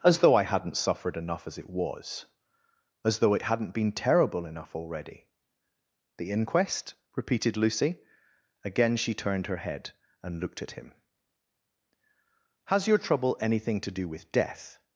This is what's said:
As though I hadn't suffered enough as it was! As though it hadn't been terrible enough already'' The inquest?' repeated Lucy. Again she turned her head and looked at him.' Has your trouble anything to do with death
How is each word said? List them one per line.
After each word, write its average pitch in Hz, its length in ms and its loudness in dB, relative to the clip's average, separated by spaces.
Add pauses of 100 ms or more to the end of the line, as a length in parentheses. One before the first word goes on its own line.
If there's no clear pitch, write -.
As 175 160 6
though 156 140 8
I 104 100 6
hadn't 90 340 -2
suffered - 380 -2
enough 85 300 -6
as - 140 -10
it - 100 -14
was! - 560 -6 (800)
As 107 140 2
though 104 160 6
it 92 80 -4
hadn't 113 300 -2
been 107 180 0
terrible 123 560 2
enough 80 280 -12
already'' 82 520 -8 (920)
The 87 140 -6
inquest?' 113 640 -2 (200)
repeated 117 400 0
Lucy. 113 440 0 (680)
Again 117 300 2
she 113 180 -2
turned 98 320 -2
her 92 120 -4
head 82 340 -8 (320)
and 87 160 -6
looked - 240 -8
at - 80 -12
him.' - 220 -16 (1700)
Has 196 220 2
your 214 100 6
trouble 127 420 2
anything 110 400 0
to - 120 -4
do 92 180 -4
with 80 220 -12
death - 480 -2 (160)